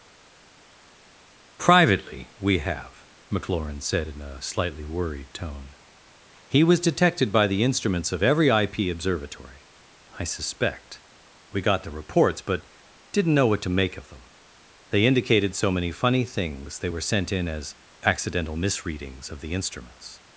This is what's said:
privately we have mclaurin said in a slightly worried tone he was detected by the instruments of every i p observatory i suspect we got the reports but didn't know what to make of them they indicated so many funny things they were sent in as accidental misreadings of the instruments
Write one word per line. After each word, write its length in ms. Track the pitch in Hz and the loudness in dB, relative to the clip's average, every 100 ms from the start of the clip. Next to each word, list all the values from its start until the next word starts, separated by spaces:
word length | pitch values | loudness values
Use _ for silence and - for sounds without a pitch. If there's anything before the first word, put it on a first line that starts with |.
| _ - - _ - - - - - - - - - - - - | _ -20 -20 _ -20 -20 -20 -20 -20 -20 -20 -20 -20 -20 -20 -2
privately 680 | - 180 151 92 - 71 64 - | 4 6 6 4 0 -14 -16 -4
we 160 | 101 90 | 0 0
have 500 | 82 76 65 - - - - | -2 -6 -10 -20 -20 -20 -6
mclaurin 520 | 98 - 87 78 71 | -6 -2 -2 -2 -8
said 260 | - 90 78 | -2 -2 -4
in 140 | 73 | -10
a 200 | 71 67 | -12 -12
slightly 440 | - - 87 76 | -6 -4 -4 -6
worried 480 | 76 85 87 71 69 | -8 -4 -4 -6 -12
tone 420 | - 80 71 67 - - - - - - - - | -10 -8 -10 -14 -20 -20 -20 -20 -20 -20 -20 0
he 160 | 139 | 4
was 160 | 165 175 | 6 4
detected 540 | 170 - 175 170 117 | 2 2 2 2 2
by 160 | 107 107 | 4 4
the 160 | 98 | 2
instruments 480 | 123 127 110 90 82 | 2 0 0 0 -2
of 100 | 87 | 0
every 260 | 107 151 151 | 2 4 4
i 160 | 110 | 4
p 240 | 101 - 92 | 2 0 -2
observatory 800 | 82 92 85 71 - - - - - - - - - | -2 -2 -2 -6 -14 -18 -20 -20 -20 -20 -20 -20 -8
i 60 | |
suspect 760 | 90 - - - 110 - - - - - - - - | -8 -6 -10 -2 -2 -2 -18 -20 -20 -20 -20 -20 -8
we 100 | 104 | -2
got 220 | 98 95 | 0 0
the 80 | - | -2
reports 500 | 76 - 170 120 80 | -10 -2 4 4 2
but 240 | - 90 - - - - - | -2 -4 -4 -20 -20 -20 -4
didn't 240 | 202 165 | 0 2
know 120 | 147 123 | 4 4
what 140 | 104 | 2
to 180 | 92 92 | 2 0
make 160 | 95 - | 0 -2
of 120 | - | -16
them 220 | - - - - - - - - | -20 -20 -20 -20 -20 -20 -20 0
they 140 | 104 | 4
indicated 480 | 113 131 104 110 98 | 6 4 4 2 2
so 160 | 95 101 | 0 0
many 220 | 90 87 | 2 -2
funny 320 | 80 123 127 | 0 2 2
things 560 | 123 - 85 69 69 - | 0 -2 -4 -6 -12 -6
they 100 | 90 | -6
were 140 | 82 | -4
sent 300 | - 107 87 | -2 -2 0
in 160 | 95 85 | -2 -2
as 260 | 78 73 - - - | -6 -10 -16 -20 -2
accidental 520 | 104 90 101 90 80 | 0 0 -2 -4 -4
misreadings 760 | 80 98 - 90 76 71 65 - | -2 -2 -2 -6 -8 -10 -12 -14
of 100 | 73 | -12
the 120 | 78 | -6
instruments 680 | 92 - - 62 - - - - | -4 -4 -10 -16 -20 -20 -20 -20